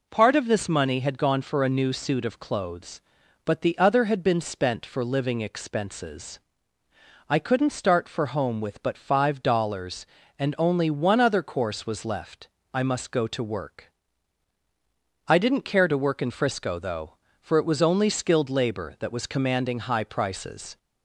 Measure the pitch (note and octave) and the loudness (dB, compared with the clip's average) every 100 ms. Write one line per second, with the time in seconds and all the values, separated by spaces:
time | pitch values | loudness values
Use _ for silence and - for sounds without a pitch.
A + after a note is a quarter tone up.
0 | _ - A3+ D4 A#3 A3 - D#3 C3+ C3 | _ 6 6 6 4 0 2 0 2 0
1 | C3+ C3 C#3+ C3+ - D3 C3 C3 C3+ B2+ | -2 0 0 0 -2 0 2 2 0 -2
2 | - C3 A2+ - - A2 F2+ F2 - - | -2 -2 -2 -8 -6 -4 -4 -10 -14 -20
3 | _ _ _ _ - D#3 E3+ E3+ F#3+ A#3+ | _ _ _ _ -4 0 0 4 4 4
4 | G#3+ G#3+ F#3 E3+ - - C3 G#2+ - C#3 | 2 0 2 0 -2 -2 0 0 -6 -4
5 | A#2+ C3+ B2+ A#2+ G#2+ - - A2 G2+ - | -2 0 0 -4 -4 -8 -8 -6 -6 -10
6 | E2 D2+ - - _ _ _ _ _ _ | -12 -12 -16 -20 _ _ _ _ _ _
7 | - - _ D#3 - B3 D4 - G3+ F3 | -20 -20 _ -2 2 2 2 2 2 2
8 | - - C#3 C#3+ C3 A2 G#2 - B2+ - | 2 -4 -2 0 -2 -2 -4 -4 -4 -4
9 | - C#3 C#3+ C#3 C3+ A#2 G#2+ G2 F2+ - | 0 2 2 0 0 2 0 -4 -8 -12
10 | - _ _ - C#3 D3 E3+ F3 D#3+ C#3+ | -18 _ _ -4 -2 2 2 2 0 2
11 | E3+ A3+ A#3+ G3 - D3 A2+ G2+ - G#2+ | 2 4 4 2 -2 -2 -2 -2 -8 -6
12 | A2+ G2 E2 - - _ _ C3 C3 B2+ | -6 -6 -8 -20 -20 _ _ -4 -2 -4
13 | - B2+ A2+ - A2 G#2+ D#2 - _ _ | -4 -2 -2 -4 -6 -6 -8 -18 _ _
14 | _ _ _ _ _ _ _ _ _ _ | _ _ _ _ _ _ _ _ _ _
15 | _ _ - E3+ A#3 C4 - G3 F3+ C#3+ | _ _ 2 4 4 0 0 2 2 2
16 | C#3 C3+ B2+ - C#3 - - F2 F#2 E2 | 0 -2 -6 -2 -2 -2 -6 -4 -6 -6
17 | D#2 _ _ _ - D#3+ E3 C#3+ E3 F#3 | -8 _ _ _ 0 0 2 2 2 4
18 | G#3+ - - D#3+ C3 C3+ A#2+ F#2 D#2 C#2 | 2 0 2 2 2 0 0 -2 -10 -8
19 | G#2+ A#2+ - C#3 C3 B2+ B2+ A#2+ A2+ A#2 | -8 -6 -4 -2 0 0 -2 -4 -2 -2
20 | G#2 - G2+ F#2 - - - - _ _ | -2 -4 -4 -4 -12 -14 -16 -18 _ _